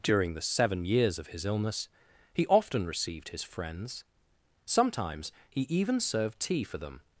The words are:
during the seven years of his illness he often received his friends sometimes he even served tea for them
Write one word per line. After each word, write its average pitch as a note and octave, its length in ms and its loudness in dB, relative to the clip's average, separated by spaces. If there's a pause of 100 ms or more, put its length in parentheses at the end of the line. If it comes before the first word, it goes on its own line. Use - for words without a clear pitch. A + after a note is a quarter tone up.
during F#2+ 300 4
the D#2+ 80 -6
seven G2 420 0
years G#2 360 2
of D#2 80 -10
his E2+ 180 -8
illness G#2+ 420 -2 (460)
he E3 140 0
often D#3+ 380 4
received E2 440 -6
his - 140 -8
friends F2 600 -8 (640)
sometimes F#2 640 0 (180)
he C3+ 200 -2
even G3 300 2
served A2 400 -2
tea E3 240 -2
for - 140 -6
them C#2+ 240 -10 (200)